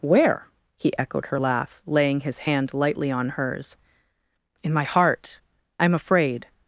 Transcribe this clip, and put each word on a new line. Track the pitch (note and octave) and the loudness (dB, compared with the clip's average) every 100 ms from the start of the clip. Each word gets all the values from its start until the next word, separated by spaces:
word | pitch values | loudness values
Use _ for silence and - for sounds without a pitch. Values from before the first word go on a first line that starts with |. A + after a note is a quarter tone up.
"Where?" | C#3+ G3+ D#4+ - - _ _ _ | 4 4 4 0 -8 _ _ _
He | D3+ - | -4 -2
echoed | C3+ C#3+ - | -4 -4 -4
her | C#3 | -2
laugh, | C3 A#2+ C3+ - | 0 -2 -4 -12
laying | - D3+ C#3+ C#3 | -2 2 2 0
his | C#3 - | -4 -6
hand | - C#3+ C3+ | -2 -2 -2
lightly | C#3 D3 - C#3+ | -2 -2 -2 -4
on | B2+ B2 | -2 -4
hers. | C#3+ C3 - - - _ _ _ _ _ _ _ _ | -4 -6 -6 -12 -20 _ _ _ _ _ _ _ _
"In | D#3 | -2
my | D#3 | -2
heart, | C#3+ F3+ F3 - - - _ _ _ - | 0 2 4 2 -8 -20 _ _ _ 0
I'm | E3+ | 2
afraid." | E3 - F#3 D3 A#2+ - _ | 2 2 2 2 -4 -12 _